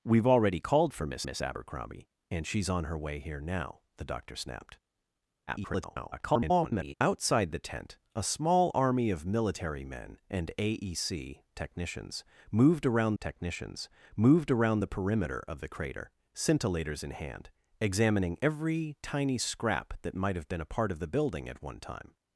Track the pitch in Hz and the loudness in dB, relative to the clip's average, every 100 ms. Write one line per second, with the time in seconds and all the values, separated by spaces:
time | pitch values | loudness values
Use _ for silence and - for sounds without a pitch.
0 | 117 113 117 127 104 85 - 147 170 - | 6 6 8 6 6 2 2 4 4 0
1 | 76 64 65 64 65 57 - 69 55 - | -6 -4 -6 -4 -4 -6 -8 -8 -8 -12
2 | - _ _ 85 78 110 92 90 76 80 | -18 _ _ -6 -2 -2 0 -2 -2 -4
3 | 76 73 76 73 76 92 67 - _ - | -4 -6 -8 -8 -4 -4 -4 -10 _ -14
4 | 67 62 - - - 55 - - _ _ | -8 -8 -8 -12 -10 -10 -14 -20 _ _
5 | _ _ _ _ - 65 101 95 - - | _ _ _ _ -10 -8 -4 -4 -4 -10
6 | - - - 147 - 180 160 104 73 - | -10 -10 0 0 4 2 4 0 -2 0
7 | 156 - - 127 90 78 - 55 - - | 0 2 2 2 2 -4 -8 -10 -12 -20
8 | _ 110 - - 156 180 180 - 131 127 | _ -6 -4 -2 2 4 4 4 4 4
9 | 117 85 87 110 110 - 85 71 67 64 | 2 0 0 2 2 0 -4 -6 -8 -12
10 | 52 52 _ 95 82 - 107 110 101 82 | -12 -18 _ -4 -2 -2 -2 -2 -4 -4
11 | - 85 65 69 _ - 78 - 85 - | -4 -4 -8 -14 _ -10 -8 -6 -6 -6
12 | 50 - - - - 104 139 160 139 117 | -10 -12 -14 -20 -2 6 6 6 2 4
13 | 110 104 80 - 85 - 50 - - _ | 2 0 -4 -6 -6 -6 -10 -12 -14 _
14 | - - 117 165 143 120 113 107 95 - | -12 4 8 8 6 2 4 2 0 -2
15 | 95 110 76 64 - 76 76 - 71 52 | 0 0 0 -4 -8 -10 -10 -6 -6 -6
16 | - _ _ - - 156 - 85 76 73 | -12 _ _ -2 2 4 2 0 -2 -6
17 | 73 - 73 50 - _ _ _ 110 95 | -8 -8 -10 -10 -16 _ _ _ 0 4
18 | 113 104 90 85 156 151 160 160 156 143 | 4 4 2 2 0 0 -2 -2 -4 -8
19 | - 143 139 123 - - 113 78 - - | -6 -2 0 0 -4 -2 0 0 -2 -8
20 | 87 - 98 87 78 87 80 - 107 80 | -6 -2 -2 -2 -4 -6 -4 -2 -2 -2
21 | 82 135 151 80 62 64 71 57 - - | -4 -2 -2 -4 -8 -10 -12 -12 -12 -14
22 | - _ _ | -16 _ _